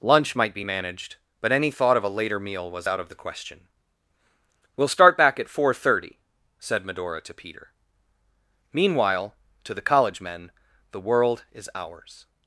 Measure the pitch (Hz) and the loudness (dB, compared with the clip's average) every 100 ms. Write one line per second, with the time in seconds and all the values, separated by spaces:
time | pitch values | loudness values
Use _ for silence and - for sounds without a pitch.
0 | 110 151 151 127 110 95 98 95 90 90 | 6 4 4 -2 -2 -2 -6 -6 -6 -10
1 | - - _ _ 110 135 151 - 127 123 | -16 -20 _ _ 0 0 0 0 2 4
2 | 101 101 110 101 101 95 90 90 90 95 | 2 -4 -4 -6 -6 -8 -8 -6 -4 -4
3 | 87 - 87 - - - _ _ _ _ | -6 -12 -12 -12 -16 -18 _ _ _ _
4 | _ _ _ _ _ _ _ - 139 - | _ _ _ _ _ _ _ -2 -2 8
5 | 180 175 147 - - - 143 120 139 101 | 6 8 4 4 -8 0 0 2 0 0
6 | 80 - _ _ _ _ - 110 95 90 | -4 -20 _ _ _ _ -6 -4 -4 -8
7 | 90 80 - 82 87 - - _ _ _ | -8 -8 -12 -18 -18 -20 -20 _ _ _
8 | _ _ _ _ _ _ _ 151 196 151 | _ _ _ _ _ _ _ 0 0 2
9 | 101 92 104 _ _ _ - 101 - 143 | 0 0 -4 _ _ _ -10 -8 2 4
10 | 113 90 90 85 87 _ _ _ _ 101 | 2 -2 -12 -12 -16 _ _ _ _ -10
11 | 95 120 120 117 _ 110 - 95 85 85 | 0 2 2 -2 _ -18 -14 -12 -12 -16
12 | - - _ _ | -20 -20 _ _